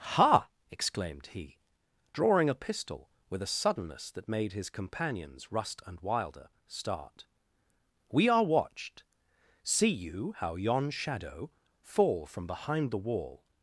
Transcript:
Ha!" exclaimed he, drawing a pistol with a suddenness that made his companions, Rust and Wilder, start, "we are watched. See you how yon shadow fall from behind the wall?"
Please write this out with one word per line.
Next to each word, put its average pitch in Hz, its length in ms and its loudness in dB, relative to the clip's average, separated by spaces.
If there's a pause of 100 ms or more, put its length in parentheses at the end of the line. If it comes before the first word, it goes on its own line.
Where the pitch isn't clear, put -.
(140)
Ha!" - 340 8 (220)
exclaimed 78 560 -6
he, 76 320 -12 (520)
drawing 185 380 4
a 131 60 0
pistol - 540 -8 (200)
with 95 120 -4
a 95 60 -4
suddenness - 640 -2
that - 160 -10
made 107 240 -2
his 98 180 -6
companions, 92 800 -6
Rust 110 340 -4
and 90 160 -12
Wilder, 92 480 -2 (180)
start, - 600 -8 (840)
"we 185 160 4
are 226 160 6
watched. - 600 0 (600)
See - 260 4
you 104 480 -4
how 82 180 -2
yon 120 340 2
shadow 127 600 -6 (300)
fall 107 440 2
from 87 220 -8
behind 147 440 -2
the 110 60 -2
wall?" 98 460 -4 (200)